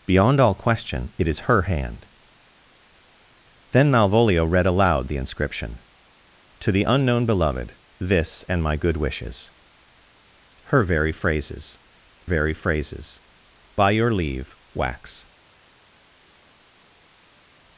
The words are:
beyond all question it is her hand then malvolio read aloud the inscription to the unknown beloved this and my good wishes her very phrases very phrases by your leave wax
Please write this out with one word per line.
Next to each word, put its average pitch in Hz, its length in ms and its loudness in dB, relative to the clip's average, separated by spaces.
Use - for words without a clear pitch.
beyond 104 340 4
all 110 160 4
question - 600 -4
it 85 100 0
is 78 200 -4
her 107 160 4
hand 65 440 -6
then 139 200 4
malvolio 104 540 4
read 87 200 2
aloud 87 420 2
the 69 100 -4
inscription 65 640 -6
to - 120 -2
the 98 120 2
unknown 120 420 2
beloved 76 500 -2
this 90 500 -2
and 90 140 0
my 76 140 -2
good 80 200 0
wishes 60 540 -8
her 135 180 2
very 80 280 0
phrases - 680 -6
very 78 280 -2
phrases - 680 -6
by 101 160 2
your 113 220 0
leave 71 420 -4
wax - 520 -8